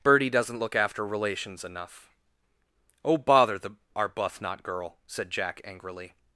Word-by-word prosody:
Bertie 140 -1 +7
doesn't 120 -2 +1
look 115 -1 -4
after 105 +1 +2
relations 100 -3 -4
enough." 90 0 -12 0.9
"Oh, 160 +2 +4
bother 130 -7 +6
the 100 +3 -11 0.2
Arbuthnot - - -3
girl," 90 -1 -7
said - - -6
Jack - - -3
angrily. 90 -1 -13
105 Hz, 130 wpm, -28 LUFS, 90-125 Hz, 0.9 s, Bertie